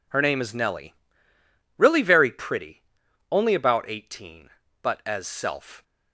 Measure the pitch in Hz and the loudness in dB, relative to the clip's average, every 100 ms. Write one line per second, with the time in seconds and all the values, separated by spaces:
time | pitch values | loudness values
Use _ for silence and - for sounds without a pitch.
0 | _ 135 147 139 117 117 113 82 73 _ | _ 0 0 0 -4 -4 -4 -4 -14 _
1 | _ _ _ _ _ _ _ - 269 330 | _ _ _ _ _ _ _ 4 4 4
2 | 190 170 131 - - 117 78 - _ _ | 4 6 6 0 -6 -6 -6 -20 _ _
3 | _ _ _ 180 226 185 127 117 - 107 | _ _ _ 0 0 2 2 0 -2 -12
4 | _ - 92 80 71 _ _ _ 123 110 | _ -18 -18 -20 -20 _ _ _ -6 -6
5 | - 104 90 - 107 69 - - _ _ | -6 -8 -8 -8 -8 -8 -16 -20 _ _
6 | _ | _